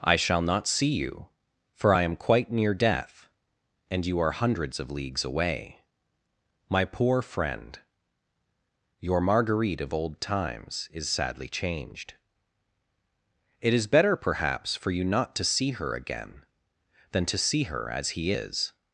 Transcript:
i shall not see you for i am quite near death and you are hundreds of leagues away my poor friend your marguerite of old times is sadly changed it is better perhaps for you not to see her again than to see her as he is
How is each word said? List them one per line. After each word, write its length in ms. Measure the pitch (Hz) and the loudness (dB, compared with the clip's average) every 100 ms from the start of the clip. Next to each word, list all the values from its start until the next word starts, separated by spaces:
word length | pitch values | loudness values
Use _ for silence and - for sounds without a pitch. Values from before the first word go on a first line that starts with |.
i 120 | 85 | 4
shall 260 | 85 - 87 | 2 4 2
not 260 | 85 95 - | 4 2 0
see 240 | - 143 | 0 0
you 360 | 107 65 - - _ _ _ _ | 0 -4 -8 -18 _ _ _ _
for 200 | _ 110 | _ 4
i 100 | 92 | 6
am 140 | 85 82 | 4 -2
quite 360 | - 117 - | 4 4 4
near 220 | 117 107 | 0 0
death 540 | 95 113 67 - - - _ _ _ _ _ _ | 4 2 2 -4 -18 -20 _ _ _ _ _ _
and 160 | 92 87 | -2 0
you 140 | 87 | 2
are 120 | 80 | 0
hundreds 480 | - 120 101 71 - | 2 0 0 -4 -6
of 120 | 65 | -6
leagues 320 | 71 69 65 | -6 -6 -4
away 560 | 65 71 87 73 55 - _ _ _ _ _ _ _ _ _ | -2 0 0 -2 -8 -20 _ _ _ _ _ _ _ _ _
my 140 | 95 | 0
poor 380 | 92 - 123 127 | 0 0 2 2
friend 560 | - - 78 58 57 - _ _ _ _ _ _ _ _ _ _ _ _ | -2 -2 -2 -4 -10 -18 _ _ _ _ _ _ _ _ _ _ _ _
your 200 | 87 90 | 0 2
marguerite 600 | 90 110 113 107 110 82 | 4 4 4 2 0 -2
of 140 | 69 | -2
old 260 | 80 82 76 | -2 -4 -6
times 680 | - 101 80 55 - - - | -4 -2 -2 -6 -10 -10 -10
is 160 | 80 73 | -10 -6
sadly 400 | - 65 62 65 | -4 -4 -6 -8
changed 680 | - 90 82 64 - - - _ _ _ _ _ _ _ _ _ _ _ _ _ _ | -4 -4 -4 -8 -12 -16 -18 _ _ _ _ _ _ _ _ _ _ _ _ _ _
it 120 | 117 | 2
is 120 | 120 107 | 2 6
better 300 | 147 202 190 | 6 6 2
perhaps 600 | - 76 76 65 - - | 0 0 0 -2 -6 -4
for 140 | 98 | -2
you 140 | 90 | 0
not 320 | 92 107 127 - | 2 0 0 -2
to 80 | |
see 280 | 98 - 135 | -2 0 -2
her 220 | 123 71 | -2 -6
again 480 | 60 64 58 52 - _ _ _ _ _ _ _ | -6 -6 -10 -10 -18 _ _ _ _ _ _ _
than 140 | 92 87 | -2 0
to 120 | 98 | -2
see 260 | - 151 | 0 0
her 260 | 120 65 57 | -2 -4 -6
as 200 | 64 71 | -6 -4
he 220 | - 82 | -4 -2
is 440 | 101 104 - - _ _ | -2 -4 -6 -6 _ _